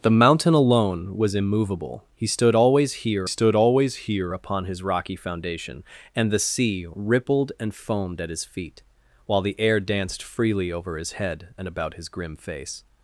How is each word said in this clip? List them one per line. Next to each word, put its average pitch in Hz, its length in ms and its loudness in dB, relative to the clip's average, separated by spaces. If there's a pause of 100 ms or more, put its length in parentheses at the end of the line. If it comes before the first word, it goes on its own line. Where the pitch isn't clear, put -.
The 110 60 4
mountain 139 460 6
alone 101 600 4
was 104 200 0
immovable; 98 680 -2 (100)
he 113 100 -6
stood 113 300 2
always 131 380 4
here 101 360 -4
stood 110 320 2
always 127 400 4
here 92 380 -4
upon 92 320 -6
his 92 180 -8
rocky 92 340 -4
foundation, 85 680 -10 (320)
and 113 160 2
the 104 80 2
sea 98 560 -2
rippled 127 640 0
and 107 160 -6
foamed 95 460 -4
at 82 100 -6
his 80 120 -8
feet, - 380 -10 (460)
while 98 160 2
the 101 160 -2
air 110 220 2
danced 98 420 -4
freely 98 500 -2
over 85 240 -8
his 78 160 -8
head 85 360 -6 (100)
and 92 100 -8
about 82 260 -6
his 82 140 -14
grim 82 280 -10
face. - 480 -12 (180)